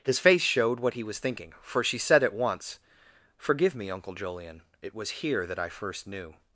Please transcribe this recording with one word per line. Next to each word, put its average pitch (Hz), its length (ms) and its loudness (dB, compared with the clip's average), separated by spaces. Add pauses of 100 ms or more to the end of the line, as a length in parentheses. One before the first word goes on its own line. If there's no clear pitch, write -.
His 131 160 2
face 180 220 8
showed 120 380 2
what 120 160 0
he 120 80 -6
was 107 160 -8
thinking, 95 420 -6
for - 220 -2
she 117 160 -2
said 147 240 6
at 107 100 2
once: 107 460 -4 (580)
"Forgive 143 380 0
me, 101 160 -8
Uncle 95 240 -8
Jolyon; 87 480 -8 (180)
it 98 140 -10
was 107 260 -8
here 123 240 0
that 90 140 -6
I 85 100 -4
first - 380 -8
knew." 92 260 -10 (220)